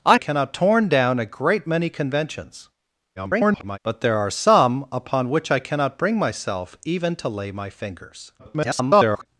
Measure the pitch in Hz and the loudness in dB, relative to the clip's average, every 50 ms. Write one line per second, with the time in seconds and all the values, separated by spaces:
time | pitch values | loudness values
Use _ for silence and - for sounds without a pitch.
0 | _ 160 220 240 - - 147 143 135 - - - 175 196 220 226 220 185 151 135 | _ 4 4 4 2 -2 -2 -2 -2 -2 -2 0 2 4 4 4 4 4 4 4
1 | 127 123 127 123 113 104 - - 127 160 202 208 - 160 160 165 170 165 - - | 4 2 2 0 -4 -6 -6 -2 0 0 0 0 -2 -2 -2 -2 -2 -4 -4 -4
2 | 147 135 131 147 156 151 - - 85 - - - - _ _ _ _ _ _ _ | -4 -2 -2 -2 -4 -4 -8 -14 -14 -14 -18 -20 -20 _ _ _ _ _ _ _
3 | _ _ _ 95 95 98 175 - - 208 208 - - 101 98 98 _ 113 113 - | _ _ _ -12 -6 -4 0 2 2 2 2 0 -4 -10 -10 -6 _ -6 -4 0
4 | - 117 110 107 104 98 - - - - 220 190 135 123 123 135 139 - - 127 | 0 0 0 0 0 -2 -4 0 4 6 6 6 6 4 2 -2 -6 -6 -8 -8
5 | - - - 131 127 120 139 160 156 - 151 131 - - 151 147 143 131 - - | -4 -2 -2 -2 0 0 -2 -2 0 0 -2 -2 -2 -4 -2 -2 -2 -2 -2 -2
6 | 165 202 226 214 170 120 104 - - - 101 92 90 - - _ - 156 170 185 | -2 -2 0 0 -2 -2 -4 -4 -6 -6 -6 -6 -6 -10 -14 _ -6 -6 -4 -2
7 | 170 170 170 - - 135 107 101 101 101 98 101 101 98 - _ 113 101 92 - | -2 -4 -4 -4 -6 -6 -4 -4 -8 -8 -8 -8 -10 -10 -10 _ -10 -10 -10 -12
8 | - - - - - - _ _ - - - 156 151 123 - - 127 131 202 208 | -16 -20 -20 -20 -20 -20 _ _ -20 -8 -4 -4 -2 -2 -2 -2 2 4 6 6
9 | 147 110 104 - - _ _ | 6 4 2 -2 -6 _ _